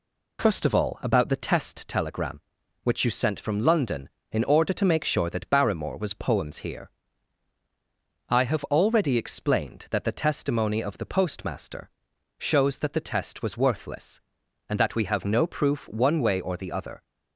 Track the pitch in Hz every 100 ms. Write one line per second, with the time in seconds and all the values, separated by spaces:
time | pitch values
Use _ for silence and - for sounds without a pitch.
0 | _ _ _ - 220 - 123 101 73 -
1 | 117 123 - 135 - 165 - - - 101
2 | 80 - 73 71 _ _ _ _ 120 113
3 | 123 - 113 98 - 104 127 170 123 71
4 | 67 _ _ 110 - 151 160 185 196 160
5 | - - 85 90 - 139 127 85 76 69
6 | 104 - - 107 76 - 85 65 - _
7 | _ _ _ _ _ _ _ _ _ _
8 | _ _ _ 123 123 151 - 151 208 220
9 | 151 120 - - - 117 71 - - 107
10 | - - 151 151 - 117 107 107 104 -
11 | 107 - 180 - 90 78 - - - _
12 | _ _ _ _ - 147 139 - 147 160
13 | - 101 - - 110 113 131 113 - 65
14 | - - _ _ _ _ _ 104 113 117
15 | 98 104 101 110 170 - 143 143 - 110
16 | 131 165 117 95 87 90 90 85 64 55
17 | _ _ _